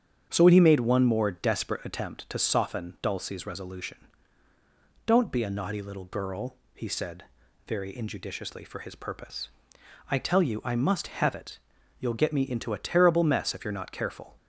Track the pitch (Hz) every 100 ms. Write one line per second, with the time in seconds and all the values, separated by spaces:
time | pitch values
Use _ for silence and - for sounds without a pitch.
0 | _ _ _ - 175 175 170 147 117 127
1 | 127 110 104 90 113 104 - 107 101 -
2 | 95 - - 113 - 120 104 101 87 -
3 | 113 95 - 95 101 90 92 92 - -
4 | - _ _ _ _ _ _ _ _ _
5 | - 233 202 127 104 98 95 104 98 98
6 | 92 107 95 92 123 _ _ - - -
7 | 90 85 - _ _ _ - 107 98 123
8 | 110 98 98 - 101 95 92 98 - -
9 | - 95 - - - _ _ - - -
10 | - 135 - 185 151 107 120 120 147 190
11 | - - 147 85 - - _ _ _ _
12 | 123 117 151 143 135 120 - 107 - 175
13 | 180 165 165 120 - 117 107 98 92 -
14 | 107 - - -